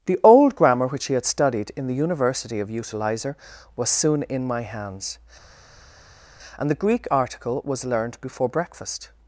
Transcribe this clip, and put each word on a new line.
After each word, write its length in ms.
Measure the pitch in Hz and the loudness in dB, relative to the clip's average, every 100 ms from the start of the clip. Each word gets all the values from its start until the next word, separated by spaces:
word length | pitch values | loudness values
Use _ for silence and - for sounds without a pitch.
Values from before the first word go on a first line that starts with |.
| - | -2
The 100 | 185 | 6
old 320 | 220 247 285 | 8 10 8
grammar 320 | - 151 123 127 | 6 4 4 0
which 180 | 139 | -4
he 80 | - | -2
had 120 | 131 | -2
studied 460 | - - 143 117 104 | -2 0 0 0 -6
in 100 | - | -6
the 80 | 131 | -6
University 640 | 127 160 160 127 135 113 110 | -2 -2 0 0 -2 -6 -6
of 120 | 101 | -4
Utilizer 680 | 113 - 107 107 113 135 147 - - - | -6 -6 -4 -2 -2 -6 -10 -18 -20 -16
was 140 | - 123 | -6 -2
soon 320 | - 156 147 | 0 2 0
in 240 | - 135 127 | -2 -6 -4
my 140 | 120 | -6
hands, 580 | 110 110 101 95 - - - - - - - - - - - - - - - - | -6 -10 -10 -10 -12 -12 -20 -20 -20 -20 -20 -20 -20 -20 -20 -20 -20 -20 -20 -6
and 100 | 147 | -2
the 120 | 147 | 0
Greek 260 | 202 233 - | 2 0 0
article 520 | 139 123 - 120 131 | 0 0 -4 -6 -4
was 200 | 143 131 | -4 -6
learned 340 | 127 117 117 - | -2 -2 -2 -8
before 300 | 127 - 127 | -14 -4 -2
breakfast. 640 | 156 180 - 110 - - _ | -2 -6 -10 -12 -12 -14 _